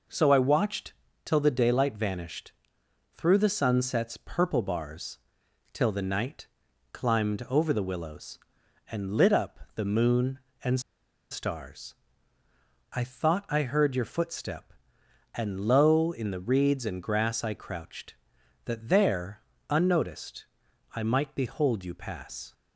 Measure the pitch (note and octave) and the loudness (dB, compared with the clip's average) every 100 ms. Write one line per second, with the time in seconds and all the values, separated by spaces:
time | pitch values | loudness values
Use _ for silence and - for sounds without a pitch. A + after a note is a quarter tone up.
0 | _ - D3 C#3 C3 D3 G3+ - - _ | _ 2 6 6 6 4 2 -4 -14 _
1 | _ _ - D3+ D3 B2+ A#2+ B2 C#3 G#2+ | _ _ -2 2 4 4 2 4 0 0
2 | G#2 F#2 E2 - - _ _ _ _ _ | -2 -2 -6 -12 -16 _ _ _ _ _
3 | _ - E3 F#3+ G3+ - C3+ B2+ B2+ A#2+ | _ -4 2 4 2 2 2 2 2 -2
4 | A2+ - - - F3+ C3+ F#2+ E2+ D2+ D#2 | -2 -10 -8 -2 0 0 0 -4 -6 -10
5 | - - _ _ _ _ _ - A#2 G2 | -14 -16 _ _ _ _ _ -2 0 0
6 | F#2+ G2 B2+ - - _ _ _ _ - | -2 -2 -4 -8 -20 _ _ _ _ -4
7 | B2 A2+ G#2+ G#2 - C3+ D#3+ A2+ F#2 F2+ | 0 2 0 -2 0 0 2 0 0 -4
8 | E2 D2+ - - _ _ _ _ - G#2+ | -6 -12 -16 -18 _ _ _ _ -10 -6
9 | G2 G#2+ G3 F3+ G2 - - - G2+ G#2+ | -4 2 4 4 -2 -10 -12 -4 0 2
10 | A#2+ B2 C3 C3+ _ _ B2 B2+ - _ | 4 2 0 -6 _ _ -2 -2 -4 _
11 | _ _ _ - G#2 D#2+ C#2 C#2+ - _ | _ _ _ -8 -6 -6 -12 -16 -18 _
12 | _ _ _ _ _ _ _ _ _ B2+ | _ _ _ _ _ _ _ _ _ -6
13 | B2 - D#3+ F#3+ - D3 C3 C#3+ D3 B2+ | -6 0 0 0 -2 -2 0 2 2 2
14 | A#2 - E3 - - D#2+ _ - _ _ | -2 -2 -4 -4 -8 -10 _ -20 _ _
15 | _ _ _ - G#2+ F#2+ G#2 C3 D3+ D#3+ | _ _ _ -6 -4 -2 2 4 6 4
16 | E3 E3 G#2+ F#2 F#2+ C3+ C#3+ C#3 A#2 F#2 | 0 -2 -4 -4 0 2 2 0 -2 -4
17 | F2 G#2+ A2+ A2+ A2+ G#2 - F2+ E2 - | -2 0 0 -2 -6 -6 -8 -10 -10 -16
18 | - _ _ _ _ _ - A2+ A2 F#3+ | -18 _ _ _ _ _ -8 -8 0 2
19 | F3+ F#2 F2+ G#2 _ _ - D3+ F3+ F3 | 4 0 -4 -12 _ _ -2 0 2 2
20 | F#2+ D#2 - - - _ _ _ _ - | 0 -6 -14 -16 -20 _ _ _ _ -4
21 | A2 B2+ D3 - B2+ - D3 G#2+ F2+ E2+ | 0 0 -2 -4 -6 0 0 0 -4 -8
22 | - D#2+ C2+ - - _ _ | -8 -10 -12 -14 -16 _ _